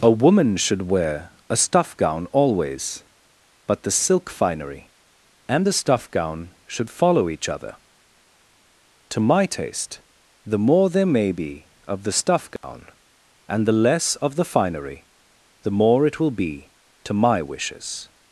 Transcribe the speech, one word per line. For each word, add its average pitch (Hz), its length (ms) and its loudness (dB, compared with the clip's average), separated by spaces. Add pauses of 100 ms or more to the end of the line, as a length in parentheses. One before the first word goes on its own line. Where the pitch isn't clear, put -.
"A 117 60 8
woman 123 480 4
should 95 320 -2
wear 82 400 -2 (180)
a 117 80 -2
stuff - 400 2
gown 82 360 -2
always; 95 720 0 (640)
but - 180 -2
the 101 80 -2
silk - 380 0
finery 76 640 -4 (540)
and 160 200 0
the 196 100 2
stuff - 380 0
gown 82 400 -4 (160)
should 117 200 -6
follow 165 420 2
each 78 200 -6
other. 69 280 -10 (1300)
To - 100 -4
my 170 280 2
taste, - 540 -8 (440)
the 107 140 -2
more 170 320 4
there 190 160 2
may 110 240 2
be 76 380 -8 (180)
of 98 160 -6
the 104 80 -2
stuff - 400 0
gown - 340 -16 (640)
and 107 180 0
the 110 40 2
less 117 460 2
of 139 180 -4
the 170 100 0
finery, 78 600 -6 (560)
the 101 80 -2
more 113 340 2
it 147 140 -2
will 156 120 -2
be 82 400 -6 (320)
to 107 120 -6
my 107 260 2
wishes." - 680 -12 (220)